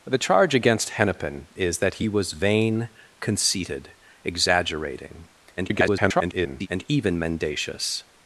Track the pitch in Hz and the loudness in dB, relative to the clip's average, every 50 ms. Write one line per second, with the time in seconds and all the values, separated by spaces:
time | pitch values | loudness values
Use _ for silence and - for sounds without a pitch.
0 | _ - 127 131 - - 185 190 196 170 139 127 110 123 113 107 - - - - | _ -2 -2 -2 2 4 6 6 6 6 4 4 6 4 4 4 0 -4 0 2
1 | 107 101 90 - - 73 71 71 71 - _ - 95 87 82 - 101 95 - - | 2 2 2 -2 -6 -8 -8 -10 -14 -16 _ -4 -2 -2 0 0 0 -2 0 -2
2 | 117 107 101 104 95 - - 76 95 101 107 107 110 113 110 113 117 113 - - | -4 0 0 -2 -2 -2 -4 0 0 2 4 4 2 2 0 -2 -4 -6 -10 -20
3 | - - _ _ - - 104 - - - - 98 82 - 76 67 - - - _ | -20 -20 _ _ -2 -2 -2 0 0 0 0 0 -4 -4 -6 -10 -10 -14 -20 _
4 | _ - - _ _ 85 87 87 87 92 90 87 87 82 82 76 78 71 64 - | _ -20 -20 _ _ -6 -2 0 2 4 4 4 2 0 -4 -4 -6 -6 -8 -10
5 | 69 69 - 80 85 - _ _ _ - _ - 92 - 104 98 92 101 101 95 | -14 -16 -16 -20 -20 -20 _ _ _ -12 _ -6 -2 -2 2 2 2 2 4 4
6 | 104 95 - - - 87 87 92 87 76 67 67 101 - - 95 - - 147 143 | 2 4 4 2 0 0 0 -2 -2 -2 -4 -8 -6 -4 -4 -6 -2 0 0 2
7 | 110 98 87 85 82 82 82 80 82 78 73 - - - - - - - - - | 2 2 0 2 0 -2 -2 -2 -2 -4 -2 -4 -6 -8 -6 -6 -6 -6 -6 -8
8 | - _ _ _ _ | -10 _ _ _ _